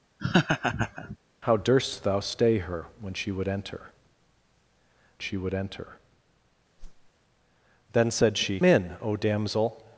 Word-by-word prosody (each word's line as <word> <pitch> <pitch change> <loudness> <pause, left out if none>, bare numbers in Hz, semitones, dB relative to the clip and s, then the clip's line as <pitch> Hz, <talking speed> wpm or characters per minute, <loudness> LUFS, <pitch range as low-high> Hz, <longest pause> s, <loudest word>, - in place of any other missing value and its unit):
How 115 -2 +4
durst 130 +5 +2
thou 100 0 +1
stay 110 +2 +2
her 90 -2 -8 0.2
when 95 -2 -9
she 95 +3 -4
would 95 0 -3
enter 100 0 -8 1.3
she - - -6
would 95 0 -4
enter?" 95 +1 -8 1.9
Then 115 0 +4
said 110 -3 +3
she, 100 -2 0
"In, 95 - +5
O 105 -2 -2
damsel!" 110 +1 0
100 Hz, 110 wpm, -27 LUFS, 95-115 Hz, 1.9 s, In